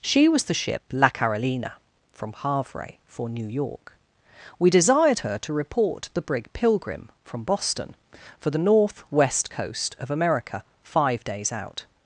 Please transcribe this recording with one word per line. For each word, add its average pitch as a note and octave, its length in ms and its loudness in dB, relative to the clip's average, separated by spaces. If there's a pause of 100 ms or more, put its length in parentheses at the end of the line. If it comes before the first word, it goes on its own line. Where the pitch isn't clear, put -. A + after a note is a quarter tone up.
She D4 240 4
was D#4+ 180 2
the E3 100 -2
ship - 260 -4 (100)
La C3 180 4
Carolina, A#2+ 640 -2 (400)
from G#2+ 180 -10 (100)
Havre, - 520 -4 (120)
for - 220 -8
New A#2 180 -6
York. - 520 -8 (600)
We F3+ 120 6
desired B3 500 6
her G#2 180 -4
to - 140 -8
report - 640 -2
the - 80 -2
brig B2+ 320 -4
Pilgrim, G#3+ 560 0 (120)
from A#2 220 -10
Boston, - 540 -4 (420)
for - 120 -2
the D3 80 -2
north G#3 520 4
west C#3+ 400 2
coast - 500 -6
of B2+ 120 -8
America, D3 520 -2 (160)
five C3+ 460 0
days G#2 260 -6
out. - 360 -10 (180)